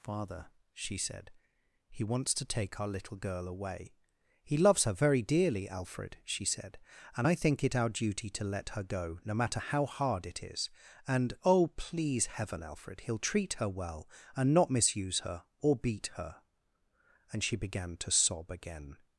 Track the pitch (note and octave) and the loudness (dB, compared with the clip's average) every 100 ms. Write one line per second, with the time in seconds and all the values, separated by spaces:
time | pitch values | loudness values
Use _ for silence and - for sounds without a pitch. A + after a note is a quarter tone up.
0 | - G#2 G2+ E2+ - _ _ - - G2 | -6 -6 -6 -8 -12 _ _ -10 -6 -4
1 | - F#2+ F#2 - _ _ _ _ _ - | -4 -6 -14 -20 _ _ _ _ _ -6
2 | G#2 B2 C3 - C3+ - G2+ - G#2 G2 | 0 0 2 0 0 -2 -2 -4 -4 -4
3 | - G2 G2+ F2+ F2+ F#2 G2 F2 F2+ _ | -8 -8 -6 -4 -6 -6 -6 -8 -12 _
4 | _ _ _ _ - D3 G3 G3 - F#2+ | _ _ _ _ -2 6 6 6 2 4
5 | D3 C3+ G#2+ D#3 F3+ G2+ F#2+ F#2 F2+ - | 4 4 4 4 4 0 -4 -8 -8 -8
6 | F#2+ - - - G2+ - F#2+ - - - | -10 -12 -8 -4 -4 -4 -8 -14 -20 -20
7 | - - C3+ F3 D#3+ C#3 C3 B2 A#2 - | -10 0 2 4 4 4 2 2 0 0
8 | A2 G2 G#2 - G2+ G2+ - G#2+ F#2 F#2+ | -2 -2 -6 -6 -4 -4 -4 -6 -4 -4
9 | E2+ F2 - G#2+ A#2 - - D3 C#3+ - | -4 -6 -4 0 0 -2 -2 0 0 0
10 | C#3 G2 F2 - F2+ E2+ - - - - | 0 0 -4 -10 -10 -8 -8 -10 -20 -14
11 | - C3 B2 - F#3 F#3 E3 - - E3 | 0 2 2 2 6 8 6 2 -6 -2
12 | D3+ B2 - - A2 E2 E2 D2 - - | 0 0 -2 -2 -4 -4 -8 -12 -12 -10
13 | - A2+ - G#3 F#3+ - G#2+ F#2+ F2 D#2+ | -6 -2 2 0 0 -2 -2 -2 -6 -8
14 | - - - - C3 D#3+ E3+ B2+ - G#2 | -12 -20 -10 0 6 6 6 4 4 0
15 | F#2+ - - E2+ _ _ D3 C3 B2 G#2 | -4 -4 -4 -8 _ _ 2 4 2 -2
16 | - - D#2+ - _ _ _ _ _ _ | -6 -8 -8 -10 _ _ _ _ _ _
17 | _ _ _ G#2+ - G#2+ G2 G2 F2 E2+ | _ _ _ -4 -2 -2 -4 -6 -6 -8
18 | - - - E2+ E2 F2 - D#2+ C#2+ C#2+ | 0 2 2 0 -8 -12 -10 -12 -12 -16
19 | _ | _